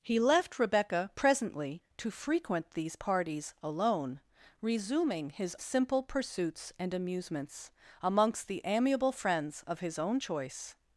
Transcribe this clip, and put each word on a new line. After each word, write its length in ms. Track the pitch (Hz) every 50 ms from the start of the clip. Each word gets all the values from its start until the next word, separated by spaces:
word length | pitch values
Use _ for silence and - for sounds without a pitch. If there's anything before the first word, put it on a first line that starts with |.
| _
He 160 | - 233 226
left 380 | 226 262 302 349 359 - -
Rebecca 540 | - 240 196 - 208 208 - 185 170 185 202 _
presently 720 | - - 269 277 269 233 196 - 147 147 135 147 175 _ _ _
to 120 | - - 113
frequent 640 | - - - - 311 339 - - 190 165 160 _
these 240 | - 170 160 160 -
parties 580 | _ - 202 190 185 175 165 151 151 147 - - _
alone, 580 | - 156 151 160 208 233 214 165 139 127 127 139 _ _ _ _ - - _ _
resuming 720 | - 220 233 226 196 196 269 320 349 285 190 160 151 139
his 260 | - - 196 175 -
simple 460 | - - - - 262 262 - 269 262 262
pursuits 680 | - - 277 247 - - - 175 160 - - - - - -
and 140 | 185 185 185
amusements 800 | 180 180 180 185 185 180 - 165 143 139 - - - - - _ _ - - - - -
amongst 440 | 185 196 208 214 226 220 - -
the 140 | - 196 - -
amiable 480 | 185 208 226 254 277 269 254 262 262
friends 520 | 254 - - 202 175 160 147 151 147 - -
of 120 | - 170 -
his 180 | 180 165 151
own 240 | - 156 190 233 269
choice. 560 | - - 175 147 135 131 - - - - - _ _ _ _